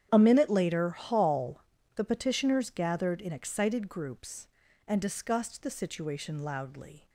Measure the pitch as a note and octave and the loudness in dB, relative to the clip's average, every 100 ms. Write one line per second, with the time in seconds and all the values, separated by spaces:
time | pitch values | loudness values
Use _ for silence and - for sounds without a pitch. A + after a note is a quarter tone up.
0 | _ A3 A3 B3+ D4+ G3+ F3 E3+ F3 - | _ 8 8 8 6 4 2 2 -2 -4
1 | - A3+ E3+ C#3+ B2 C3+ _ _ _ - | -2 2 2 2 -4 -10 _ _ _ -8
2 | G#3+ A#3 C4 B3 C4+ C4+ A#3+ - E3+ E3+ | -4 -2 0 0 2 0 -2 -4 -2 0
3 | F3+ F3 F#3 D3+ - - G#3 A#3+ G3+ - | -2 -2 -6 -8 -8 -2 0 0 -6 -8
4 | C#3+ B2 - - - _ _ _ - G#3 | -8 -10 -14 -16 -18 _ _ _ -4 -2
5 | F#3+ - - A#3 A#3 - - - F3 - | -2 -6 -2 -2 -2 -8 -10 -6 -8 -6
6 | D#3 D3 - D3+ D3 C#3 C3+ C3+ - D3+ | -6 -6 -6 -6 -6 -6 -8 -12 -18 -20
7 | _ | _